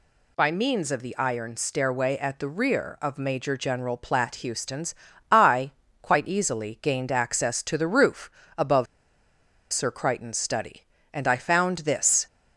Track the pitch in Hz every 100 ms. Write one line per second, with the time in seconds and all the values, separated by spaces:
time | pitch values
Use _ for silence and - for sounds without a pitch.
0 | _ _ _ - 151 175 254 240 143 135
1 | 123 107 131 120 113 117 - 151 135 127
2 | 131 139 139 139 143 165 262 156 73 -
3 | 147 139 135 131 143 135 143 127 123 123
4 | - 135 120 - 127 113 - 135 165 -
5 | - - _ 220 185 127 135 _ _ _
6 | - 151 147 196 196 117 107 113 151 131
7 | 127 127 117 - 123 - - 151 160 240
8 | 202 - - _ - - 139 139 117 _
9 | _ _ _ _ _ _ _ - 127 -
10 | 143 120 117 107 - 117 98 - _ _
11 | _ 151 131 127 - 170 180 175 151 127
12 | - - - _ _